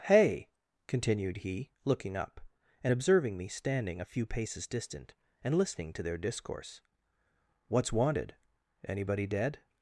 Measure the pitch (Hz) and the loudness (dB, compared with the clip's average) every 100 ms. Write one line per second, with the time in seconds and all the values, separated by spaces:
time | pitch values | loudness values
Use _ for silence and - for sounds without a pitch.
0 | - 208 185 82 - _ _ _ - 127 | 8 8 8 2 -8 _ _ _ -4 -2
1 | 117 107 95 87 95 92 135 _ 135 127 | 2 0 0 -4 -6 -6 -8 _ -2 -2
2 | 98 95 - - - _ _ _ 127 123 | -2 -4 -6 -10 -18 _ _ _ 0 0
3 | 151 190 127 95 92 - 139 135 101 87 | 4 4 4 -4 -8 -6 -2 -2 0 -2
4 | 90 120 113 - 110 95 - 120 - 73 | -2 -2 -2 -2 -4 -8 -6 -6 -6 -12
5 | 64 _ _ _ 123 165 196 - 80 80 | -14 _ _ _ 0 0 0 -4 -8 -4
6 | 82 85 92 - - - - - _ _ | -4 -2 -4 -6 -10 -10 -12 -20 _ _
7 | _ _ _ _ _ _ _ 117 - 110 | _ _ _ _ _ _ _ 0 2 2
8 | 139 - - - _ _ _ _ - 98 | 2 0 -4 -14 _ _ _ _ -6 -4
9 | 98 101 101 101 127 151 _ _ | -2 -2 0 -2 -2 -4 _ _